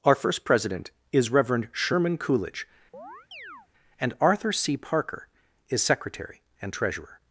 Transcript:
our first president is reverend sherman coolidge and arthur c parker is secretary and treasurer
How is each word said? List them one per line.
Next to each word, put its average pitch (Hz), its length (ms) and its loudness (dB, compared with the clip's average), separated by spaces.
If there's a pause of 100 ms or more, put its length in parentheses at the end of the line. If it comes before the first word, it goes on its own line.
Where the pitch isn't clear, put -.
our 139 120 8
first - 280 -2
president 107 460 0 (220)
is 123 180 4
reverend 120 420 2
sherman 170 440 0
coolidge - 500 -2 (1300)
and 127 220 -4
arthur 202 320 2
c 147 240 -2
parker - 520 -4 (400)
is 123 120 0
secretary - 640 -2 (180)
and 98 120 -8
treasurer 82 460 -6 (120)